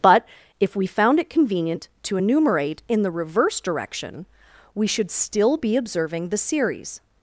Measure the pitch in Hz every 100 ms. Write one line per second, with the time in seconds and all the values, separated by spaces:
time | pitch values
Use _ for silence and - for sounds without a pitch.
0 | 190 185 - - _ _ 196 202 190 -
1 | 214 311 - 320 262 180 165 160 - _
2 | - 190 196 285 302 165 143 160 - 220
3 | 196 170 160 175 349 - 185 151 101 -
4 | - 139 190 _ _ - _ 202 214 -
5 | 190 - - 208 214 311 226 240 233 175
6 | 160 165 175 208 - 302 220 107 - -
7 | _ _